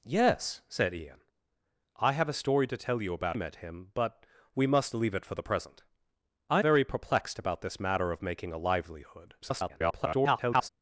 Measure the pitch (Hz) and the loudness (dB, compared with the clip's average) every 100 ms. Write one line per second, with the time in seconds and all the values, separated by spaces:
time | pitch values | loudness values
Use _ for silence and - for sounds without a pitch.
0 | 117 175 247 - - - _ - 92 87 | -2 4 4 4 -4 -10 _ -2 0 -2
1 | 73 67 _ _ _ _ _ _ _ - | -12 -16 _ _ _ _ _ _ _ 0
2 | 123 139 151 135 - 139 131 120 - 120 | 0 2 -2 -2 0 2 2 -4 -2 -2
3 | 98 85 87 101 82 - 85 85 95 - | -2 -2 -2 -2 -6 -8 -12 -12 -8 -4
4 | 113 _ _ _ _ - 135 139 - 117 | -4 _ _ _ _ 0 2 2 2 -2
5 | 113 95 - - - 95 - - _ _ | 0 -2 -6 -10 -2 -2 -2 -20 _ _
6 | _ _ _ _ _ 165 156 151 131 120 | _ _ _ _ _ 2 4 4 2 -4
7 | - 123 - - 95 87 92 - 98 95 | 0 0 0 -6 -4 -4 -6 -4 -2 0
8 | 90 85 92 87 90 80 87 92 82 78 | 0 -2 -4 -6 -6 -2 0 0 0 -14
9 | 69 85 85 - - - 90 - 85 - | -16 -20 -20 -20 -8 -4 -4 0 -2 0
10 | - 131 139 123 123 123 - _ | -2 2 4 4 4 2 0 _